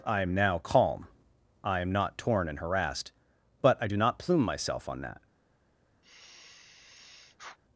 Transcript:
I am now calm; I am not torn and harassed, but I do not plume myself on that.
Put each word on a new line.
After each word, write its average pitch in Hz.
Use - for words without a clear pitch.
I 101
am 90
now 95
calm; 82
I 95
am 90
not 98
torn 95
and 73
harassed, 85
but 127
I 117
do 104
not 113
plume 175
myself 73
on 65
that. 60